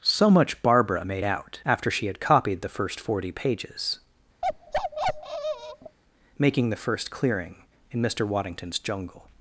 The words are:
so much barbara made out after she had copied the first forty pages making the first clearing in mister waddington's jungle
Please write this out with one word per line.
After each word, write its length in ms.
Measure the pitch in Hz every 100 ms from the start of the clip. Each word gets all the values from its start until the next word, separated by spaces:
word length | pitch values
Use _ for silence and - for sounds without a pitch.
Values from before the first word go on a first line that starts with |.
so 280 | - - 208
much 280 | 185 139 -
barbara 420 | 120 120 107 90
made 220 | 92 95
out 380 | 101 95 - -
after 240 | 151 123 120
she 160 | -
had 160 | 104 95
copied 400 | - 143 107 95
the 80 | 92
first 320 | - 95 -
forty 300 | - 101 92
pages 680 | - 139 110 - - - - _ _ _ _ 740 - - - - 605 740 605 587 605 605 508 494 539 - _ _ _ _ -
making 300 | 143 139 120
the 80 | 104
first 340 | - 110 -
clearing 540 | - 135 101 85 92 _ _ _
in 100 | 117
mister 240 | 117 - 107
waddington's 520 | 101 95 82 87 -
jungle 500 | - 98 92 - - -